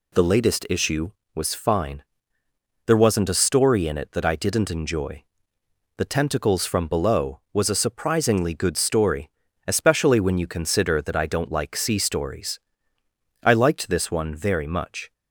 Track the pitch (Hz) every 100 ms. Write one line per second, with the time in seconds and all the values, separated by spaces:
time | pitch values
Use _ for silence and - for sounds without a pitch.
0 | _ 95 87 110 113 - - 90 - 78
1 | 85 _ _ 78 78 - - 104 71 71
2 | _ _ _ _ _ _ _ _ - 110
3 | 110 107 95 90 - 135 135 113 80 73
4 | - 87 82 80 101 113 98 82 78 82
5 | 67 69 _ _ _ _ _ _ _ -
6 | 98 - 143 131 110 92 - 92 82 85
7 | 95 101 67 69 _ 101 101 101 117 -
8 | 151 165 131 98 85 80 92 80 - 113
9 | 101 71 73 _ _ _ - 95 165 156
10 | 156 120 92 90 85 87 82 - 87 78
11 | - 82 78 85 85 78 76 - - 104
12 | - 85 69 - - - _ _ _ _
13 | _ _ _ _ - 113 131 165 - 85
14 | - 85 80 76 104 90 73 87 - -
15 | - _ _